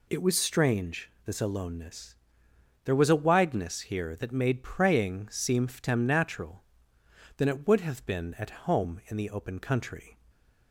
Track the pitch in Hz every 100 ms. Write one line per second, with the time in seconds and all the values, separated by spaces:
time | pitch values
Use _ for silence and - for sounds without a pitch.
0 | _ 156 180 175 - - 147 104 87 -
1 | - _ - 98 107 98 90 85 80 -
2 | - _ _ _ _ _ _ _ - 135
3 | 147 156 151 180 175 120 85 - - 95
4 | 82 82 123 131 127 127 - - 190 143
5 | 98 92 104 - - 123 127 - - 120
6 | 120 151 160 - 80 85 _ _ _ _
7 | _ - - - 139 139 147 214 165 127
8 | - 90 85 - 107 - - 151 90 85
9 | - 107 104 104 - 92 - 127 - 87
10 | - - _ _ _ _ _